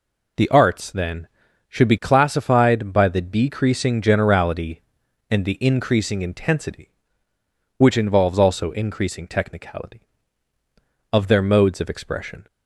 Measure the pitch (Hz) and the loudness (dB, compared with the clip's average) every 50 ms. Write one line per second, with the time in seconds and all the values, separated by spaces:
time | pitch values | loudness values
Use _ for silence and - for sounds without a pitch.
0 | _ _ _ _ _ _ _ - 110 - - 143 127 90 - - - - - 95 | _ _ _ _ _ _ _ -2 0 4 4 4 4 4 0 -6 -14 -10 -6 -6
1 | 87 82 82 85 85 _ _ _ _ _ _ _ _ _ - - 131 107 113 101 | -6 -4 -6 -10 -12 _ _ _ _ _ _ _ _ _ 0 0 2 2 2 -2
2 | - - 135 131 147 143 - 147 - - 127 120 120 120 120 110 110 98 92 104 | 2 2 2 2 2 2 -2 -6 -2 2 2 4 4 4 2 0 -4 -2 2 2
3 | 98 95 92 95 87 90 98 110 123 139 - - 135 131 127 - - 131 120 113 | 2 2 2 -2 -6 -2 -2 -2 -2 -2 -2 -2 -2 -2 0 -2 -2 -4 -4 0
4 | 98 110 104 104 107 104 101 95 87 85 82 87 82 82 82 _ _ _ _ _ | 2 2 2 4 4 2 4 2 2 0 -2 -4 -6 -10 -10 _ _ _ _ _
5 | _ _ _ _ _ _ 110 104 92 98 95 - 127 131 131 127 - - 123 113 | _ _ _ _ _ _ -2 -2 -2 -4 -4 -2 0 0 0 0 0 0 0 0
6 | 104 - 107 98 92 87 90 - - - 160 147 - - - - - _ _ _ | 0 -2 -6 -6 -6 -8 -8 -8 -4 -4 -4 -2 -4 -10 -12 -14 -20 _ _ _
7 | _ _ _ _ _ _ _ _ _ _ _ _ _ _ _ _ 131 127 - 117 | _ _ _ _ _ _ _ _ _ _ _ _ _ _ _ _ 2 4 4 2
8 | 107 104 98 98 92 90 90 101 98 95 90 - 90 82 - 104 110 107 - - | -2 2 2 2 2 2 2 4 2 2 2 -2 -8 -8 -6 -6 -6 -6 -4 -4
9 | 101 90 - - 82 - - - - - - 82 - - - - - - - - | -6 -6 -6 -10 -16 -8 -6 -6 -6 -6 -12 -18 -18 -16 -14 -14 -14 -14 -18 -20
10 | _ _ _ _ _ _ _ _ _ _ _ _ _ _ _ _ _ _ _ _ | _ _ _ _ _ _ _ _ _ _ _ _ _ _ _ _ _ _ _ _
11 | _ _ - 107 98 95 113 101 98 98 101 104 101 98 90 - - - 87 - | _ _ 0 0 2 2 2 2 2 2 4 4 4 2 0 -4 -8 -8 -8 -12
12 | - _ - - - - - - - _ _ _ _ | -10 _ -10 -10 -10 -14 -18 -20 -20 _ _ _ _